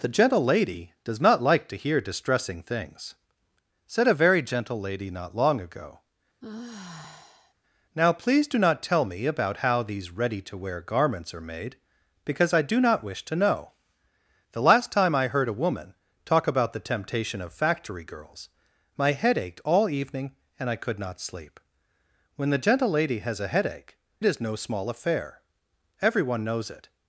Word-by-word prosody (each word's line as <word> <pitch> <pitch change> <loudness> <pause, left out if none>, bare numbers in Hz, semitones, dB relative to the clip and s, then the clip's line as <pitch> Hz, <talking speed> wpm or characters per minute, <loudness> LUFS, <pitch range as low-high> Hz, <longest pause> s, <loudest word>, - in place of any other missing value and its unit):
The - - -3
Gentle 235 -1 +6
Lady 90 - 0
does 115 -2 -6
not - - +6
like - - +4
to - - -9
hear 145 +9 0
distressing 125 -10 -3
things. - - -8 0.7
Said 235 - +1
a 230 - +7
very 170 +3 +6
gentle 120 -5 -4
lady 95 0 -7
not 90 0 -11
long 135 +1 +3
ago: 90 -2 -16 1.9
"Now, 165 +1 +5
please 255 - +2
do 265 -5 -1
not 170 -6 +3
tell 170 - +2
me 95 +6 -8
about 155 -2 -2
how 120 -1 +3
these 100 -5 -8
ready 110 0 -3
to 95 0 -13
wear 90 -3 -8
garments 110 - -1
are 85 - -12
made, 80 0 -10 0.5
because 170 +5 +1
I 165 - +6
do 220 - 0
not 235 - +4
wish 95 -2 -9
to 160 - -5
know. 200 +4 +1 0.8
The - - -6
last 245 +1 +6
time 185 -6 +4
I 130 -1 +3
heard 135 -2 0
a 105 - -6
woman - - -3 0.3
talk 165 0 +3
about 130 -6 +1
the - - -9
temptation 110 -1 -4
of 85 -1 -12
factory 155 - -1
girls, - - -15 0.4
my 140 +1 +2
head 235 - +2
ached 90 -1 -9
all 190 +8 +4
evening 135 -1 -6 0.2
and 130 - -4
I 120 - -1
could 115 -2 -6
not 95 -3 -9
sleep." - - -11 0.8
(When 140 0 -2
the 140 -2 0
Gentle 250 0 +4
Lady 150 -8 0
has 115 -4 -5
a 100 -2 -5
headache - - -2 0.3
is - - +2
no 110 -2 -4
small 110 -1 -5
affair 120 +8 -4 0.6
everyone 120 -3 +1
knows 115 -1 -4
it!) - - -17
125 Hz, 175 wpm, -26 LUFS, 100-165 Hz, 1.9 s, a